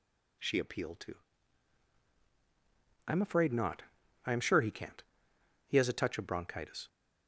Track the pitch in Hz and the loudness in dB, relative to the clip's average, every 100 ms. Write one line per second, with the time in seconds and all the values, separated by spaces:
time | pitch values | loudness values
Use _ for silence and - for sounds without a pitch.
0 | _ _ _ _ - 95 78 - 80 85 | _ _ _ _ -2 -2 -2 -6 -8 -8
1 | - - _ _ _ _ _ _ _ _ | -14 -16 _ _ _ _ _ _ _ _
2 | _ _ _ _ _ _ _ _ _ _ | _ _ _ _ _ _ _ _ _ _
3 | - 165 208 170 160 120 95 82 - _ | -2 -2 2 2 2 2 0 -4 -16 _
4 | _ _ - 120 - 180 113 - - - | _ _ -2 -2 4 4 4 -4 -12 -12
5 | - _ _ _ _ _ _ 139 123 - | -20 _ _ _ _ _ _ 4 4 0
6 | 131 - 95 90 87 87 78 - - _ | -2 -2 -4 -4 -4 -10 -10 -12 -16 _
7 | _ _ | _ _